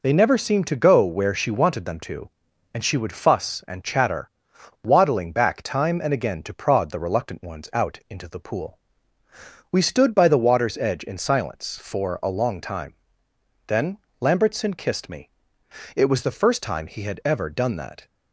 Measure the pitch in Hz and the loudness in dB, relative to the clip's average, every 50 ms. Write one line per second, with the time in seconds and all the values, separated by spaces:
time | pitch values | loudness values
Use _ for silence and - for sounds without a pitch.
0 | - 131 139 165 214 226 269 220 - - 208 202 175 - 156 120 156 180 185 131 | 2 4 6 6 6 6 4 0 2 0 0 0 2 -2 -2 4 6 8 8 8
1 | 101 87 82 95 98 101 98 - - 123 107 107 151 180 - - 85 90 82 78 | 6 4 0 0 0 0 0 -2 -4 -4 0 2 2 2 0 -2 -6 -6 -8 -8
2 | - - 80 71 - - _ _ _ _ _ _ _ _ - 123 - - - 131 | -10 -10 -10 -10 -10 -14 _ _ _ _ _ _ _ _ -10 -6 -4 -2 -2 -2
3 | 110 104 - - - 160 135 98 - - - - - - 92 92 - - - 135 | -4 -4 -8 2 4 4 4 4 0 -10 -12 -12 -12 -12 -12 -10 -10 -2 0 2
4 | 127 104 87 73 - _ _ _ _ _ _ - - - _ _ - 107 135 170 | 2 2 0 -4 -6 _ _ _ _ _ _ -20 -20 -20 _ _ 2 4 6 6
5 | 190 156 123 98 87 85 80 117 120 95 - - - - - 135 147 165 170 175 | 6 4 2 -2 -4 -4 0 0 0 0 0 -4 -12 -6 -2 -2 -2 -2 -2 -4
6 | - 151 147 120 113 110 92 80 80 - - - - - 139 113 87 76 - 82 | -2 -4 -4 -2 -2 -4 -4 -6 -10 -12 -14 -4 0 2 2 2 2 -2 -6 -6
7 | 82 85 95 117 - - 95 - - 85 80 78 76 - - 117 107 80 - - | -4 -2 -2 -2 -2 -4 -14 -12 -12 -14 -14 -14 -14 -6 -2 -2 -2 -2 -4 -14
8 | _ _ 107 92 - 82 - 87 _ - 117 95 80 76 _ _ _ _ _ _ | _ _ -14 -14 -12 -12 -14 -16 _ -10 -8 -8 -8 -10 _ _ _ _ _ _
9 | _ _ _ _ _ _ _ - - - - - _ _ - 185 175 - - 254 | _ _ _ _ _ _ _ -20 -20 -20 -20 -20 _ _ 0 2 2 2 4 4
10 | 262 269 208 - 180 170 151 131 113 120 123 123 120 110 - - 131 107 90 85 | 4 4 6 4 6 6 6 4 4 4 4 4 2 -2 -2 -2 -2 -2 -2 -4
11 | - - 98 95 - - 135 131 92 65 - _ - - - - - - - 98 | -6 -10 -10 -8 -2 0 0 0 0 -4 -10 _ -12 -12 -12 -14 -12 -8 -4 -4
12 | 98 92 87 - - 95 95 98 120 123 101 85 - - 98 101 - 71 _ _ | -4 -4 -4 -4 -4 -4 -2 0 -2 -2 -2 -6 -8 -8 -8 -8 -8 -10 _ _
13 | _ _ _ _ _ _ _ _ _ _ _ _ _ - 107 113 135 175 202 _ | _ _ _ _ _ _ _ _ _ _ _ _ _ -2 0 0 0 -2 -6 _
14 | _ _ _ _ 117 135 175 170 220 214 - - - 208 190 - - 139 113 - | _ _ _ _ 0 0 2 2 2 0 0 -2 -6 -6 -6 -4 -4 -4 -4 -4
15 | - - 85 71 67 _ _ _ _ _ _ _ _ _ - - - - - - | -8 -12 -14 -14 -14 _ _ _ _ _ _ _ _ _ -20 -20 -20 -8 0 0
16 | 131 139 135 127 - 135 - - - 233 240 - - - 90 80 82 85 - 110 | 2 2 2 0 0 -4 -2 2 2 2 2 0 -4 -6 -6 -6 -6 -8 -10 -8
17 | 101 104 98 - _ 147 156 113 87 78 73 - 123 127 101 80 67 - - - | -8 -6 -8 -4 _ -2 -2 0 -2 -6 -2 -2 -2 -2 -2 -4 -8 -10 -14 -20
18 | - _ _ _ _ _ | -20 _ _ _ _ _